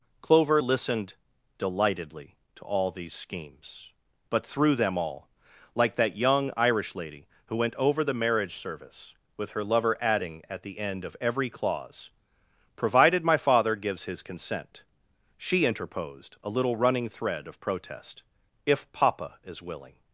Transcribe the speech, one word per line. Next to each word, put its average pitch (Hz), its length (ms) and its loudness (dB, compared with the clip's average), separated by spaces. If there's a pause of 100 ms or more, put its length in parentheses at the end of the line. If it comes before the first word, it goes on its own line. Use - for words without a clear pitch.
(200)
Clover 156 400 6
listened 123 540 0 (440)
delightedly 90 760 -2 (200)
to - 80 -20
all 95 280 0
these 87 220 -10
schemes, - 800 -14 (380)
but 113 160 0
through 147 300 2
them 101 220 0
all, 78 320 -6 (460)
like 117 200 2
that 110 220 0
young 135 400 2
Irish 117 380 2
lady 76 320 -10 (200)
who 110 80 -4
went 117 200 0
over 143 280 2
the 139 100 0
marriage 113 420 0
service - 580 -14 (240)
with 104 140 -6
her 107 120 -4
lover 113 380 2
adding 92 480 -2
at 92 140 -10
the 98 160 -12
end 95 260 -6
of 85 160 -10
every 123 280 -2
clause, 78 600 -6 (640)
"Provided 143 480 4
my 160 140 4
father 113 380 4
gives 98 300 -6
his 90 180 -8
consent," - 600 -10 (540)
she 180 280 0
interposed 85 760 -6
a 104 60 -4
little 123 260 0
running 120 340 2
thread 85 380 -4
of 80 140 -16
protest, - 640 -8 (420)
"If - 260 0
papa - 520 0
is 90 180 -12
willing. 76 380 -10 (140)